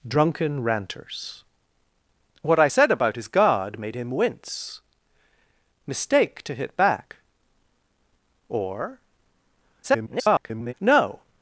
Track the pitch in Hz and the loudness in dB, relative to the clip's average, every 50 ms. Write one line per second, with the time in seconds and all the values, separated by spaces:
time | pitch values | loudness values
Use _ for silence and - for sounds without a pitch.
0 | - 120 117 147 151 170 - - 170 151 147 139 117 117 113 107 95 - - - | -10 0 2 2 2 2 2 -2 -4 -4 -2 -2 0 0 0 -2 -2 -8 -12 -14
1 | - - - - - - - - _ _ _ _ _ _ _ _ _ _ _ _ | -12 -16 -16 -14 -14 -16 -18 -20 _ _ _ _ _ _ _ _ _ _ _ _
2 | _ _ _ _ _ _ _ _ - 147 165 160 156 139 - 254 285 262 214 113 | _ _ _ _ _ _ _ _ 0 2 4 6 6 4 6 4 4 4 4 2
3 | 123 110 - 120 107 - - 180 214 196 127 98 95 104 107 - 107 107 113 123 | 2 0 0 -4 -12 -2 2 4 4 4 4 2 -2 -6 -8 -8 -10 -8 -8 -8
4 | 120 120 127 147 226 - - - - - - - - - - - _ _ _ _ | -8 -6 -2 -2 -2 -2 -2 -8 -14 -14 -12 -12 -12 -14 -16 -18 _ _ _ _
5 | _ _ _ _ _ _ _ _ _ _ _ _ _ _ _ _ _ - 135 - | _ _ _ _ _ _ _ _ _ _ _ _ _ _ _ _ _ -10 -8 -8
6 | - _ 277 285 247 - _ - - - 135 135 135 - _ - 185 202 120 - | -2 _ 4 2 2 2 _ -14 -10 -10 -8 -8 -8 -8 _ 2 2 2 2 -2
7 | - _ - _ _ _ _ _ _ _ _ _ _ _ _ _ _ _ _ _ | -6 _ -20 _ _ _ _ _ _ _ _ _ _ _ _ _ _ _ _ _
8 | _ _ _ _ _ _ _ _ _ _ - 113 98 92 95 107 143 220 262 _ | _ _ _ _ _ _ _ _ _ _ -4 -4 -4 -4 -6 -6 -8 -8 -10 _
9 | _ _ _ _ _ _ _ _ _ _ _ _ _ _ _ _ - - 269 113 | _ _ _ _ _ _ _ _ _ _ _ _ _ _ _ _ 0 0 0 0
10 | 110 - - - - 214 196 - _ - 113 113 120 120 127 _ 190 226 285 277 | 0 -6 -8 -2 0 2 2 2 _ -6 -10 -8 -8 -10 -8 _ 2 4 4 4
11 | 117 95 - - _ _ _ _ | 4 0 -6 -12 _ _ _ _